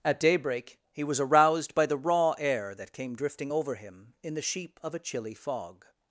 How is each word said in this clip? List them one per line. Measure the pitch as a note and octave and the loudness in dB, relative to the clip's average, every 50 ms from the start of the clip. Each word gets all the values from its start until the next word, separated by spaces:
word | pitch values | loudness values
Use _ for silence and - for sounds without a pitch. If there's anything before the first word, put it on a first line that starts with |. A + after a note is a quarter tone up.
| - | 0
At | D#3 C#3 - | -2 0 4
daybreak | D#3+ D#3+ F3+ E3+ C3+ C#3+ B2 B2 - - - _ _ _ | 4 4 4 4 0 -2 -4 -4 -6 -12 -20 _ _ _
he | _ - D3 | _ -8 -4
was | C#3+ C#3+ B2 | -2 0 -2
aroused | C#3 C3 D3+ D3+ D#3 D#3 D#3+ E3 D3 - - | 2 6 8 8 8 8 4 0 -4 -2 0
by | D#3+ D#3 | 0 2
the | - D3 | 2 0
raw | C3+ C3+ E3+ F3 F3 E3 D#3+ - | -2 0 2 2 4 4 2 2
air | - D3 C#3+ C3 A2+ G2+ G2 G2 | 0 0 0 0 0 -2 -6 -10
that | G2+ G2 - | -10 -12 -14
came | - - C3 B2+ A#2+ | -10 -10 -10 -10 -6
drifting | A2 C#3+ C#3+ - - D3 C#3 | -4 -4 -4 -4 -6 -6 -2
over | D3 D#3+ D3+ C#3 B2 | -2 -2 -2 -2 -6
him | G2+ G#2+ G2 F#2 F#2 G2+ A#2 _ _ | -8 -10 -18 -18 -20 -20 -20 _ _
in | - D#3+ D#3 | -10 -8 -8
the | D#3 | -6
sheep | C#3+ - - F#3+ F3 D#3+ _ - | -4 -4 -6 -6 -8 -12 _ -12
of | - D#3+ D#3+ | -10 -8 -8
a | E3 | -8
chilly | - - - B2 A2 A2 G#2+ | -10 -6 -8 -6 -8 -8 -12
fog. | - - D3 C3 A#2 F2+ E2+ F#2 F2+ - _ _ _ _ _ | -10 -8 -6 -6 -6 -8 -12 -16 _ -20 _ _ _ _ _